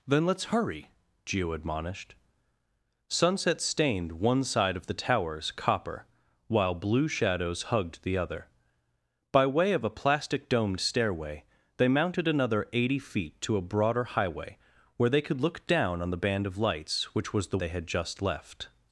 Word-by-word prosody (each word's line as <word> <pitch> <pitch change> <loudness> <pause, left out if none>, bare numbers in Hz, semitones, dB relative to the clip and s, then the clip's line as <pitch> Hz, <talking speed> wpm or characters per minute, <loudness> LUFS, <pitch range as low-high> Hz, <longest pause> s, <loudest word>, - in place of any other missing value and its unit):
"Then 145 +4 +4
let's 185 0 +1
hurry," 205 - -2 0.4
Geo 90 -4 -1
admonished. 80 +4 -7 0.9
Sunset 175 -1 +2
stained 125 - +1
one 120 +10 +2
side 95 -7 +2
of 95 - -9
the - - -4
towers 80 0 0
copper - - -2 0.4
while 100 -5 +2
blue 105 - +1
shadows 90 - 0
hugged 100 -9 -2
the 95 +1 -1
other. 90 -3 -5 0.8
By 135 -1 +7
way 170 +9 +3
of 165 - 0
a 110 - -1
plastic 145 +4 0
domed 105 -7 +1
stairway, 80 - -1 0.3
they 125 - +5
mounted 170 +6 +2
another 125 -10 +2
eighty 125 +3 +2
feet 105 - -6
to 110 - 0
a 90 -3 -5
broader 110 +4 +2
highway 120 - -3 0.4
where 120 0 +4
they 145 +4 +4
could 150 -1 -3
look 160 +5 -2
down 115 - +2
on 85 - -3
the 90 -1 -4
band 100 -1 +1
of 95 -1 -8
lights 100 -8 -1
which - - -3
was 105 -5 -1
the 100 - -1
they 85 -2 -3
had 85 -1 -6
just 85 +2 -3
left. 95 -7 -5
105 Hz, 165 wpm, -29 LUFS, 90-140 Hz, 0.9 s, By